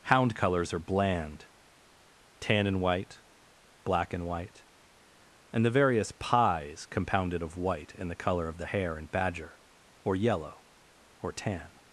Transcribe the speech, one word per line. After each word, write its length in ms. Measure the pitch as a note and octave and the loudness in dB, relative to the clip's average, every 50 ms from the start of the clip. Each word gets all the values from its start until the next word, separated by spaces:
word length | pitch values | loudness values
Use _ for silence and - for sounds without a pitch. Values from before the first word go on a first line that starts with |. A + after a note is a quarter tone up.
| - | 6
Hound 320 | - C3 C3 B2+ A#2+ G#2+ | 6 6 6 6 4 2
colors 380 | - G#2+ F#2 F2+ F2 F2 - - | 2 2 2 4 2 0 0 -4
are 60 | E2+ | -6
bland, 640 | D#2+ - F#2+ G2 G2 F#2+ F#2 E2+ D#2 D2+ D2+ D2 - - - - - - - - - - - - - - - - - - - - | -4 0 2 2 2 2 2 0 -4 -6 -10 -14 -18 -20 -20 -20 -20 -20 -20 -20 -20 -20 -20 -20 -20 -20 -20 -20 -20 -20 -18 -8
tan 280 | - - A2 G#2 G2+ | 0 2 2 4 4
and 140 | G2 F#2+ F#2+ | 2 2 2
white, 400 | F2+ F#2 F2+ F#2 G2 - - - - - - - - - - - - - - - - | 2 2 0 0 -2 -8 -16 -20 -20 -20 -20 -20 -20 -20 -20 -20 -20 -20 -20 -10 -2
black 300 | F#2+ F#2 E2+ E2+ - - | 0 0 0 0 -2 -4
and 120 | F2 E2+ | -6 -4
white, 380 | E2+ E2+ E2+ F2+ G#2+ - - - - - - - - - - - - - - - - - - - - - | -4 -4 -6 -6 -10 -14 -20 -20 -20 -20 -20 -20 -20 -20 -20 -20 -20 -20 -20 -20 -20 -20 -20 -20 -4 0
and 120 | A#2 A2+ | 2 2
the 60 | A#2 | 4
various 400 | A#2 C#3 C#3+ C3+ B2 A2 G2 - | 6 6 4 6 4 2 2 0
"pies" 720 | - - - - - B2 A#2 G#2 F2 D#2+ C#2+ C#2+ D2+ - - | -6 -10 -2 2 4 4 4 4 2 0 -4 -10 -12 -14 -14
compounded 560 | - - G#2+ F#2 - - G2 F#2 F2+ F2 E2+ | -6 -4 -4 -2 0 0 0 0 0 -2 -4
of 160 | E2 D#2+ E2 | -4 -6 -6
white 360 | F2+ F2 F#2 F2+ D2+ D2+ - - | -4 -2 -2 -2 -2 -6 -14 -12
and 140 | - F#2 E2+ | -10 -8 -8
the 60 | E2 | -8
color 320 | - - G2+ F#2 F2 E2 | -4 -2 0 0 0 -2
of 100 | D#2+ D#2+ | -4 -6
the 80 | F2 | -8
hare 340 | F2 - - G#2 F#2 E2+ D#2+ | -8 -4 -4 -2 -2 -2 -4
and 140 | D#2 D#2 - | -8 -10 -6
badger, 500 | - F#2+ F#2 F#2 F2 E2+ D#2 - - - - - - - - - - - | -4 -2 -2 -2 -4 -6 -14 -14 -18 -20 -20 -20 -20 -20 -20 -20 -20 -6
or 120 | - G#2 F#2+ | -2 -2 0
yellow, 500 | F#2+ G#2 A#2 G#2 E2+ D2+ D2+ - - - - - - - - - - - - - - | 0 2 0 0 -2 -4 -10 -14 -18 -20 -20 -20 -20 -20 -20 -20 -20 -20 -20 -16 -10
or 140 | - F2+ | -10 -8
tan. 480 | - - - A2 G2 E2 D2+ - - - - - | -8 -4 -4 -4 -4 -4 -10 -14 -20 -20 -20 -20